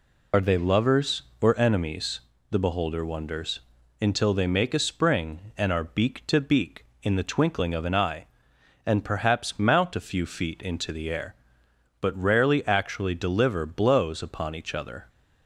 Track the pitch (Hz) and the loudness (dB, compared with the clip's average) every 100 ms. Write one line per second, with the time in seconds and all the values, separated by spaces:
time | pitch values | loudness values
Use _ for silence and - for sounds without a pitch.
0 | _ _ _ 101 95 92 90 98 120 135 | _ _ _ 2 4 2 4 4 4 2
1 | 143 - - _ 110 117 120 101 80 82 | 0 -8 -10 _ 2 4 4 2 -2 -6
2 | - - _ _ _ 104 92 85 82 80 | -8 -10 _ _ _ 0 0 0 -2 -2
3 | 82 80 78 80 80 - _ _ _ _ | -4 -6 -6 -6 -6 -10 _ _ _ _
4 | 107 98 104 98 90 92 123 151 - - | -2 2 2 2 2 2 2 -2 -4 0
5 | 165 117 80 82 104 - 101 85 80 - | 0 0 -2 -10 -14 -4 0 0 -2 0
6 | 120 - - 156 139 143 85 - _ _ | 0 -2 0 0 2 -2 -2 -12 _ _
7 | 104 95 87 - 160 127 87 85 85 95 | -2 0 0 0 0 0 -2 -2 0 0
8 | 92 78 - _ _ _ _ _ - 107 | 0 -4 -14 _ _ _ _ _ 0 0
9 | - 101 117 120 - - 104 160 180 - | 0 0 2 0 -2 0 2 4 2 -6
10 | - 92 85 - 82 80 92 85 - 80 | -6 -4 -4 -4 -6 -4 -8 -6 -6 -6
11 | 80 80 69 - _ _ _ _ _ _ | -6 -6 -8 -16 _ _ _ _ _ _
12 | 98 92 95 113 135 147 - 98 95 - | -4 0 2 4 4 2 2 0 0 -4
13 | 95 85 92 95 131 92 78 85 110 135 | -4 -2 0 2 2 0 -6 0 2 4
14 | 82 80 87 - 78 80 - 78 69 60 | 0 -6 -10 -8 -8 -6 -8 -8 -8 -14
15 | - _ _ _ | -16 _ _ _